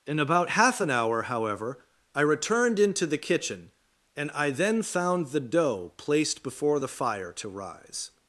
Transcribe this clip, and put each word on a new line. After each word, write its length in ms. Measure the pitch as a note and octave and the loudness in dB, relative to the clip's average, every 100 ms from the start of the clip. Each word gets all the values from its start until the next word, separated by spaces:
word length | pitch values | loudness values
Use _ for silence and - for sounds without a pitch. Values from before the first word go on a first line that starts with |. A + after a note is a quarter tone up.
| - | -2
In 120 | D3+ | 0
about 320 | C#3+ F3 F3 | 4 4 4
half 300 | G3 B3 A#3+ | 6 4 4
an 80 | E3+ | 0
hour, 340 | B2 A2+ A2+ | 2 2 0
however, 640 | A2 A#2+ A2 G2+ A2+ C#3 _ _ _ | 0 -2 0 -2 -6 -10 _ _ _
I 60 | C#3 | 0
returned 580 | D3 D3+ - A3+ A#3+ G#3 | 2 2 2 2 2 4
into 260 | G3+ F#3 | 2 2
the 120 | D#3+ D3 | -2 -2
kitchen, 540 | - E3+ - F#2+ E2 _ _ _ _ | 0 -2 0 -8 -12 _ _ _ _
and 160 | - C#3+ | -8 -8
I 180 | C#3+ D3 | -2 -2
then 320 | C3 G3 A3+ | 0 0 0
found 460 | - F3+ F3+ F3+ D3 | 0 -2 0 0 0
the 120 | D3 | -4
dough 540 | A#2+ E3 D3+ G2+ F2 - | 0 0 2 -2 -8 -10
placed 460 | - D3 D3 - | 0 0 2 -4
before 360 | C3+ - D3 D3 | -8 -2 0 0
the 100 | C3+ | -2
fire 440 | - B2 G#2 F2+ | -4 -4 -4 -8
to 160 | E2+ G#2+ | -10 -10
rise. 640 | F#2+ F#2 D#2 - - - _ | -10 -12 -14 -14 -12 -12 _